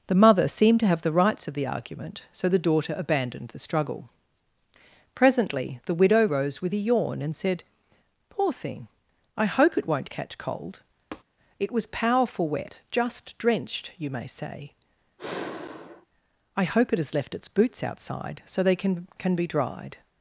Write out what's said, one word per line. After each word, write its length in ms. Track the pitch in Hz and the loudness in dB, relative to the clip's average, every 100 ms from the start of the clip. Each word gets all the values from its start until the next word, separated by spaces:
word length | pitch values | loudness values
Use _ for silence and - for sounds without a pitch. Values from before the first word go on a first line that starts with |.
| - | 2
The 80 | |
mother 320 | 185 220 196 - | 6 8 8 2
seemed 320 | - 214 226 | 4 6 6
to 60 | 208 | 4
have 140 | 165 | 2
the 100 | 165 | 2
rights 360 | 160 196 - - | 2 2 0 -8
of 60 | |
the 140 | 143 131 | -6 -6
argument, 560 | 131 - - 110 - - | -6 -10 -12 -12 -12 -18
so 180 | - 185 | -4 0
the 100 | 185 | 2
daughter 340 | 160 156 147 156 | 2 0 0 -6
abandoned 520 | 151 147 123 120 120 | -2 -2 -2 -8 -12
the 100 | - | -12
struggle. 500 | - 160 143 120 120 _ _ _ _ _ _ _ _ _ _ | -4 -2 -2 -8 -12 _ _ _ _ _ _ _ _ _ _
Presently 640 | - 254 262 202 135 131 127 | 4 4 6 -2 -4 -6 -8
the 100 | - | -4
widow 300 | 165 190 220 | 4 6 6
rose 400 | 214 139 139 135 | 4 2 -2 -2
with 100 | 180 | -4
a 100 | 208 | -2
yawn 380 | 208 240 143 135 | 0 0 0 -2
and 140 | 147 | -4
said: 300 | 156 190 175 _ _ _ _ _ _ _ | -2 -2 -4 _ _ _ _ _ _ _
"Poor 220 | - 392 | -2 -2
thing, 360 | - 143 113 120 _ _ _ _ - | -2 -8 -10 -16 _ _ _ _ -2
I 100 | 214 | 0
hope 300 | - 320 - | 4 4 4
it 100 | - | -2
won't 240 | 147 - | -2 -2
catch 280 | - - - | -10 -10 -8
cold; 440 | - - 170 - _ _ _ - _ _ _ _ | -8 -6 -10 -14 _ _ _ -18 _ _ _ _
it 100 | 202 | -2
was 160 | 240 - | -2 -4
powerful 640 | - 226 254 240 - 160 | -2 2 2 2 0 -2
wet, 320 | 147 - - _ | -2 -6 -16 _
just 480 | - 240 - - - | -2 -2 -6 -14 -2
drenched, 540 | 233 208 123 - - - | 0 0 -2 -10 -10 -10
you 120 | 147 | -6
may 160 | 131 135 | -6 -8
say. 460 | - - - 147 _ _ _ _ _ - - - - - - - - _ _ _ _ _ | -10 -10 -10 -16 _ _ _ _ _ -10 -8 -8 -10 -14 -16 -18 -20 _ _ _ _ _
I 80 | - | -2
hope 300 | 180 226 247 | 0 2 2
it 60 | 196 | 0
has 140 | 143 | 0
left 220 | 151 - | -4 -4
its 140 | - - | -10 -4
boots 340 | - 247 - | 2 2 0
outside, 580 | - - - - - 147 | -8 -8 -10 -8 -8 -10
so 180 | - - | -8 0
they 140 | 185 185 | 2 2
can 320 | 196 175 180 - | 0 -2 -6 -4
can 160 | 185 | -2
be 140 | 175 175 | 0 0
dried." 480 | 156 123 - 143 - _ _ | -2 -2 -6 -14 -16 _ _